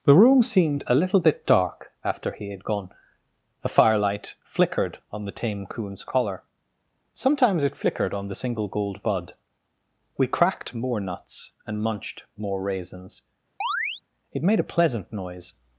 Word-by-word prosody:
The 140 -2 +10
room 250 - +9
seemed 160 -10 +3
a 125 - +3
little 185 +7 +4
bit 160 -3 +2
dark 90 -2 +2
after - - -2
he 100 -1 -8
had 100 -1 -10
gone. 100 -4 -3 0.7
The - - -1
firelight 105 -2 +3
flickered - - 0
on 105 0 -6
the 100 - -6
tame 100 -4 -4
coon's 100 -3 -7
collar. 105 -8 -1 0.7
Sometimes 250 - +3
it 140 - 0
flickered - - -1
on 100 0 -4
the 95 - -5
single 115 -2 -1
gold 100 0 -4
bud. 95 -5 -2 0.8
We - - +3
cracked - - +1
more 120 -1 -2
nuts 95 -2 -4
and 105 0 -4
munched 110 -2 -4
more 100 -2 -3
raisins. 95 -1 -5 1.1
It - - -4
made 210 +5 +4
a - - -1
pleasant 135 - +1
noise. 90 -3 -7
105 Hz, 150 wpm, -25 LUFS, 100-140 Hz, 1.1 s, The